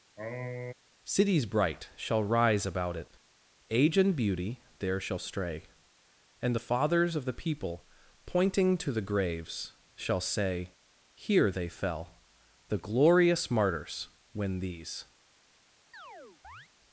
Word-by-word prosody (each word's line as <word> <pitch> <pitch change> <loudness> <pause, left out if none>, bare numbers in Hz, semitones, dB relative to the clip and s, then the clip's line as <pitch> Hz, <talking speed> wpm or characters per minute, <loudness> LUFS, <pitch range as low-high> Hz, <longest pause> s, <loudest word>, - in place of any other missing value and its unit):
Cities 190 - +4
bright 100 -6 0
shall 110 -1 0
rise 110 -2 +4
about 90 -2 -3
it, 80 - -11 0.5
Age 145 - +4
and 190 -2 +5
Beauty 110 +1 -2 0.2
there 95 0 -1
shall 95 -2 -3
stray, 85 -5 -5 0.7
And 125 -1 +1
the 115 - 0
fathers 160 +8 +2
of 140 -4 -3
the 130 - -2
people, 145 - -5 0.4
pointing 185 0 +3
to 140 - -2
the 110 -2 -1
graves, 95 -5 -3 0.2
shall 90 - -1
say: 90 -1 -1 0.4
"Here 190 - +3
they 90 -2 -4
fell, 85 -1 -6 0.5
the - - -1
glorious 170 - +5
martyrs! 100 -10 0 0.2
when 95 -3 -3
these 90 -3 -7
105 Hz, 115 wpm, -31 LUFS, 90-150 Hz, 0.7 s, and